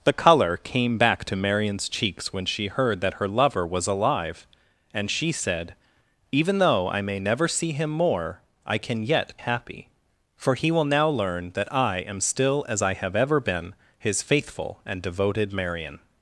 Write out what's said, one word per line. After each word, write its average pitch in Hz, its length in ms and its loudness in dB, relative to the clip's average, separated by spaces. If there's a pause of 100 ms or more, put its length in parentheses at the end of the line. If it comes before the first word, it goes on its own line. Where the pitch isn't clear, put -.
The - 100 4
colour 107 440 6
came 120 400 -2
back 113 280 4
to - 100 -4
Marion's 101 520 0
cheeks - 460 -6
when 92 120 -4
she 104 220 -4
heard 104 340 0
that 95 140 -2
her 104 120 -2
lover 104 400 2
was 87 180 -2
alive; 98 600 -2 (480)
and 104 160 -2
she 160 200 -2
said, 87 440 -4 (560)
'Even 160 260 2
though 123 320 4
I - 140 -2
may 98 160 -2
never 120 280 0
see 165 240 -2
him 151 200 -4
more, 120 500 -2 (240)
I 110 140 -2
can 113 240 -4
yet 127 340 0
happy; 120 520 -6 (480)
for 131 200 0
he 160 140 0
will 165 140 2
now 147 240 4
learn 90 440 -2
that 101 200 -4
I 117 280 0
am 98 200 -8
still 135 480 0
as 107 140 -2
I 95 100 2
have 95 240 -4
ever 139 240 4
been, 90 340 -4 (240)
his 104 240 -2
faithful - 600 -2
and 95 160 -6
devoted 98 540 0
Marion!' 85 460 -6 (220)